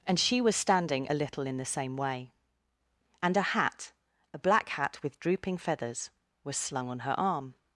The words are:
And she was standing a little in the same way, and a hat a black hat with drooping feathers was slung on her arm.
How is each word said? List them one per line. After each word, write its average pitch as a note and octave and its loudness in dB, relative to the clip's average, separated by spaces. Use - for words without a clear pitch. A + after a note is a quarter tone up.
And F3+ 4
she B3 2
was A3+ 4
standing D#3 2
a - 0
little D3 -2
in C3 -2
the C3 -4
same C3 -4
way, C3 -4
and F3+ 2
a G3 4
hat - -2
a D#3 -12
black F#3+ 4
hat - -4
with - -6
drooping F#3 0
feathers B2 -4
was C#3+ -4
slung B2+ -4
on B2 -6
her B2+ -2
arm. D3 0